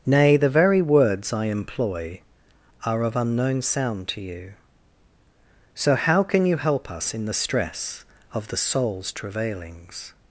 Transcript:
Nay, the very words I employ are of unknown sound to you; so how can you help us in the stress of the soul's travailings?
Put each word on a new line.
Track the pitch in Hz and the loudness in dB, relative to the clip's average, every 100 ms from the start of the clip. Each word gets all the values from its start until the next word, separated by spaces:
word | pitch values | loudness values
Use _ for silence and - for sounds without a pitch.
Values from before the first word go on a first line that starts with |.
Nay, | - 143 147 | 4 6 6
the | 147 139 | 6 6
very | 143 190 190 | 4 4 4
words | 160 147 117 98 - | 6 6 6 2 -2
I | 110 | -2
employ | 107 104 98 - 113 87 82 92 _ _ _ _ _ _ 117 | -2 -2 -4 -4 -2 -2 -8 -12 _ _ _ _ _ _ -4
are | 113 | 0
of | 117 | 0
unknown | 120 120 117 131 131 | 0 0 0 0 0
sound | 123 143 127 101 90 | -2 -2 -2 -4 -6
to | - | -8
you; | 92 87 92 98 _ _ _ _ _ _ _ _ _ _ _ | -10 -10 -14 -18 _ _ _ _ _ _ _ _ _ _ _
so | - 143 | -2 2
how | 131 - 170 | 2 4 2
can | 196 190 | 4 2
you | 185 160 | 2 2
help | 156 139 - | 0 0 -4
us | 82 - | -8 -6
in | 110 | -4
the | 107 | -4
stress | 104 - 127 82 - - - - - - | -4 -2 -2 -2 -6 -10 -12 -20 -20 -8
of | 113 110 | -8 -4
the | 95 | -4
soul's | - 135 120 95 95 | -2 0 -2 -4 -8
travailings? | - 101 107 113 98 85 85 87 - - _ _ | -8 -8 -4 -4 -6 -10 -16 -18 -18 -18 _ _